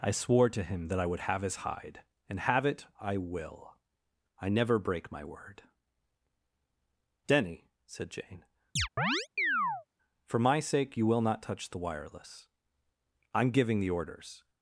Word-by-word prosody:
I - - +1
swore 120 +4 +5
to 110 -3 -4
him 85 -2 -6
that 95 +1 -1
I 90 - +1
would 85 0 -2
have 95 +1 -1
his 95 - -2
hide, - - -8 0.2
and 100 -2 -6
have 130 +8 +3
it 145 +1 -1
I 100 -1 -3
will! 90 -2 -9 0.6
I 95 - -4
never 115 +2 +4
break 85 -4 -4
my - - -10
word." - - -15 1.7
"Denny," 85 -1 +2 0.2
said - - -10
Jane, - - -12 1.8
"for 120 - 0
my 130 +5 +5
sake 145 -4 0
you 110 -1 +2
will 115 +1 +4
not 110 -1 +1
touch - - -7
the - - -9
wireless." 85 -4 -9 0.9
"I'm 120 +3 +3
giving 115 -5 +3
the 95 -1 0
orders!" 85 -2 -6
105 Hz, 150 wpm, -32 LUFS, 90-120 Hz, 1.8 s, swore